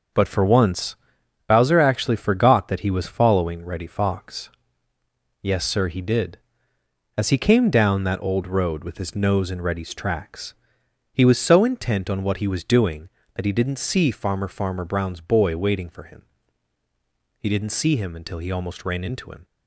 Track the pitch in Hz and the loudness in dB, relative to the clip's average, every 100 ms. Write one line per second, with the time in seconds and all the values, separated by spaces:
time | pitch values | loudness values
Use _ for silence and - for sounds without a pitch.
0 | _ - 101 - 95 123 107 87 - - | _ 0 0 2 4 6 4 0 -8 -14
1 | _ _ _ _ - 110 127 170 143 127 | _ _ _ _ 2 4 6 4 4 2
2 | - 113 - 95 120 117 - 95 101 92 | -2 -2 -2 4 4 4 2 -4 -2 -2
3 | 85 - 117 98 85 85 85 85 85 - | -6 2 4 4 0 -6 -8 -10 -8 -4
4 | 101 92 - - - _ _ _ _ _ | -2 -4 -12 -16 -16 _ _ _ _ _
5 | _ _ _ _ 98 92 - 104 92 85 | _ _ _ _ -4 -2 -2 -2 -2 -4
6 | 90 113 90 - _ _ _ _ _ _ | -2 -2 -2 -10 _ _ _ _ _ _
7 | _ - - 135 - 233 233 123 104 98 | _ -6 0 0 4 4 4 4 4 2
8 | 95 92 95 95 90 95 87 78 87 - | 0 -2 -2 -4 -2 -2 0 -4 -8 -8
9 | 92 101 101 98 90 90 87 85 80 - | -8 -2 0 2 0 -4 -4 -4 -8 -8
10 | 101 82 - - - _ _ _ _ _ | -6 -6 -8 -16 -16 _ _ _ _ _
11 | _ - 127 120 - 175 240 254 - 101 | _ 2 4 4 6 6 6 -2 -2 -2
12 | 92 95 95 98 101 92 - 123 101 78 | -2 -2 -2 -2 -2 -4 2 4 4 -2
13 | 85 _ _ - 98 98 127 135 - 190 | -14 _ _ -6 -2 0 -2 -4 -4 0
14 | 156 - 101 98 98 - 98 92 87 98 | 0 0 -4 -4 -6 -4 -4 -4 -4 -4
15 | 95 85 80 113 95 82 101 95 87 - | -4 -8 0 2 2 0 -2 -2 -6 -14
16 | - - _ _ _ _ _ _ _ _ | -20 -20 _ _ _ _ _ _ _ _
17 | _ _ _ _ 104 101 107 - 160 135 | _ _ _ _ -2 -2 -4 -2 0 0
18 | 95 82 82 85 87 90 90 - 92 90 | -4 -8 -10 -8 -4 -4 -6 -6 -4 -4
19 | 90 78 - 73 - _ | -4 -8 -10 -18 -20 _